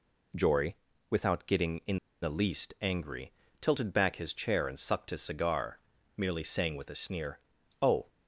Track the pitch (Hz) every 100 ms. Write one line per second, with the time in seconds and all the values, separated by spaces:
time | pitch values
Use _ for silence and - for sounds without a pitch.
0 | _ _ _ 87 87 71 76 - _ _
1 | _ 110 104 87 - 95 82 82 - 95
2 | _ _ 80 78 104 76 - - 98 90
3 | 76 64 65 _ _ _ - 143 110 104
4 | 95 - 85 - - 98 69 67 - 98
5 | - 78 - 76 85 78 57 - _ _
6 | _ - 95 82 80 - 85 73 69 -
7 | - 90 73 - _ _ _ _ 135 80
8 | - _